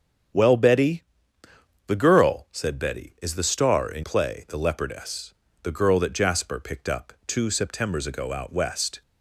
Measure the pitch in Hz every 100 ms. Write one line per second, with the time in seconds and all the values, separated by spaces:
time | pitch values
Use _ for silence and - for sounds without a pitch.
0 | _ _ _ 95 113 123 120 123 143 170
1 | _ _ _ _ - - _ _ - 101
2 | 147 185 80 - _ - 80 69 73 60
3 | - _ 85 82 87 - 135 87 53 78
4 | 78 107 69 50 - 78 82 80 69 -
5 | - - - _ _ _ 90 76 101 92
6 | 85 65 95 87 - 65 - - - 64
7 | - _ - 123 113 - 98 - 110 80
8 | 73 67 64 67 60 85 71 - - -
9 | _ _